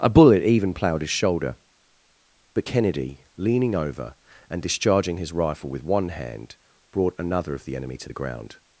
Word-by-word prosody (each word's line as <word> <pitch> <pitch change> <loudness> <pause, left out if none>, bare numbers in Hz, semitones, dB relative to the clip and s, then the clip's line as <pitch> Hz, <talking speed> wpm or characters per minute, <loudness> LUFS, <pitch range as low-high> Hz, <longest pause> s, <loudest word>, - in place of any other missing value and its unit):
A 120 - +6
bullet 155 +7 +10
even 110 -5 +3
ploughed 80 -2 -1
his 75 - -4
shoulder; 80 -8 0 1.0
but - - -1
Kennedy, 70 -1 -2
leaning 115 +3 +1
over, 75 -6 -5 0.3
and - - -6
discharging 90 -3 +1
his 85 -2 -8
rifle 75 -4 -3
with 70 -2 -8
one 95 -2 0
hand, - - -11 0.3
brought 95 -2 0
another 85 -4 -3
of 70 - -10
the 65 - -7
enemy 65 -1 -9
to - - -12
the - - -13
ground. 65 -3 -9
85 Hz, 170 wpm, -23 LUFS, 70-95 Hz, 1.0 s, bullet